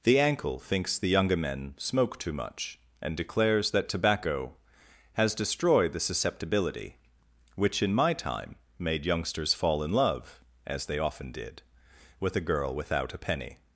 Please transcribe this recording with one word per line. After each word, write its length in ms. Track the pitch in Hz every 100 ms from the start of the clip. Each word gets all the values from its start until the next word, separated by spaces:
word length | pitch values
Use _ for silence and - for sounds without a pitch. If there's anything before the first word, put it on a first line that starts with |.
The 160 | 117 135
ankle 400 | 147 143 71 65
thinks 380 | - 95 87 -
the 120 | 95
younger 280 | 95 95 87
men 380 | 76 69 69 -
smoke 400 | - 131 123 -
too 160 | 87
much, 460 | 73 55 - - - _ _
and 140 | 78
declares 540 | 80 82 - 110 107 101
that 160 | 101 92
tobacco 680 | 95 104 104 82 71 64 - _ _ - - _
"has 220 | - 110
destroyed 580 | - 107 - 175 139 87
the 60 | 80
susceptibility, 960 | - 87 90 - 82 104 85 60 50 - _ _ _ _ _
which 280 | - 98 -
in 100 | 98
my 200 | 107 160
time 420 | 160 - 55 - - _ -
made 260 | 85 80
youngsters 480 | 78 85 80 - 76
fall 300 | - 85 76
in 80 | 76
love, 480 | 110 123 65 - - _ _
as 220 | - 71 -
they 100 | 76
often 340 | 78 - 67
did, 300 | 62 55 - _ - _ - - -
with 160 | 95
a 60 | 101
girl 320 | 82 76 67
without 400 | 67 73 71 65
a 60 | -
penny. 380 | - 76 60 - _